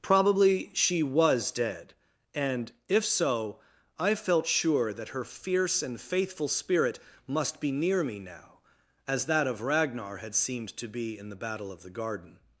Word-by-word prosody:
Probably 195 0 +5
she 175 -3 +3
was 135 -5 +3
dead, - - -4 0.4
and, 130 -5 -2 0.2
if 215 +2 +3
so, 110 - +2 0.4
I 205 +6 +3
felt 175 -6 +1
sure 145 -10 +2
that 110 +1 -10
her 130 -1 -5
fierce 185 +9 0
and 120 -2 -7
faithful 185 -4 -2
spirit 175 +4 +1 0.3
must 145 +1 -2
be 145 - 0
near 175 +6 +1
me 115 -8 -5
now, 90 -3 -16 0.5
as 135 -1 0
that 155 -3 +3
of 120 -4 -4
Ragnar 125 -7 -1
had 110 +1 -9
seemed 120 -4 +1
to 120 - -5
be 115 -1 -6
in 105 +1 -13
the 100 - -11
Battle 110 -1 -7
of 90 -2 -15
the 90 - -15
Garden. 105 -4 -8
130 Hz, 165 wpm, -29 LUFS, 110-175 Hz, 0.5 s, Probably